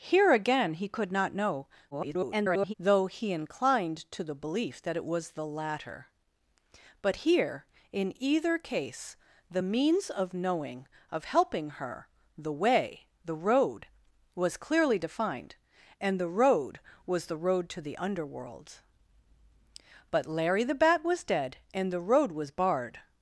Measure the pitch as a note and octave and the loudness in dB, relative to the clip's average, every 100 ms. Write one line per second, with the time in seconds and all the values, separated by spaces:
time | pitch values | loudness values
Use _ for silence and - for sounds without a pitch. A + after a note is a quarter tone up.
0 | - F4+ G4+ A#3+ G3+ C4 F#3+ D#3+ G3 - | 4 6 8 6 6 4 2 0 -6 -4
1 | F#3+ F#3+ F#3+ F#3+ G#3 C#3 C3+ - _ G3+ | -2 0 0 0 -2 -2 -8 -20 _ -8
2 | C#3+ E3 A3 G#3+ G3+ F3+ G3 G#3+ F3+ G3+ | -4 -2 0 0 2 2 0 -2 4 4
3 | F#3+ - G#3+ E3 D#3 - C4 B3+ E3+ D#3 | 2 -4 -4 -4 -6 0 2 2 0 -6
4 | - - D#3+ C#3+ D3+ F#3+ G3+ - F3 E3 | -10 -10 -8 -6 -4 -4 -4 -6 -4 -4
5 | D3+ E3+ E3 - D#3 D3+ D#3 D3+ - - | -2 -4 -4 -8 -8 -6 -6 -6 -8 -16
6 | - _ _ _ _ _ _ - - _ | -18 _ _ _ _ _ _ -20 -20 _
7 | G3+ F#3 D#4 F4 D3+ C#3 _ _ _ G3 | -2 0 2 2 2 -6 _ _ _ -4
8 | G3 - C4 D#4 E4 E4 - G#3 B2+ - | -4 -2 0 0 2 -2 -2 -6 -4 -10
9 | - - _ _ _ F3+ F#3 A3+ D4 F4+ | -16 -18 _ _ _ -4 0 2 4 2
10 | - - F#3 F3+ F#3 F3 C3+ B2 C3 - | 0 -4 -4 -2 -2 -2 -4 -10 -18 -20
11 | _ D#3+ - D4+ F#4 F#3 D3+ C#3 C3 - | _ -8 0 2 2 -2 -6 -8 -8 -8
12 | - _ _ - D#3 D3 G#3 A#3+ B2 - | -14 _ _ -10 -8 0 4 4 2 -10
13 | _ _ - D#3 F3+ B3+ F#3+ G#2 - _ | _ _ -8 -4 2 4 2 -2 -18 _
14 | _ _ _ - F3 - - D#4+ D#4 G3+ | _ _ _ -2 -2 -2 0 2 4 2
15 | D#3+ - G#3+ C#3 D2+ - _ _ - _ | -2 -4 -4 -4 -10 -20 _ _ -20 _
16 | G3 F#3+ F3 F#3 C4+ F#3+ B2 - - - | -2 0 0 4 6 4 0 -10 -20 -16
17 | - F3+ - D#3 F3 F#3 F3 - D3 - | -2 -2 -2 -2 0 0 -2 -8 -10 -6
18 | F#3+ F#3+ D3 C3 B2 - D3+ - _ _ | -4 -4 -6 -10 -12 -14 -18 -20 _ _
19 | _ _ _ _ _ _ _ - _ - | _ _ _ _ _ _ _ -20 _ -20
20 | _ D#3+ C#3+ D#3+ E3 F#3+ A#3+ C#4 D#4+ E4+ | _ -2 -2 -2 2 2 0 4 4 4
21 | E4 F4 - E3+ C3 - _ F#3+ F#3+ F3+ | 0 -2 0 -2 -2 -8 _ -4 -2 -2
22 | F3 C4+ C4 D#3 D3 - F#3 D3 A#2+ - | 2 4 4 -2 -6 0 0 0 -4 -12
23 | - _ | -20 _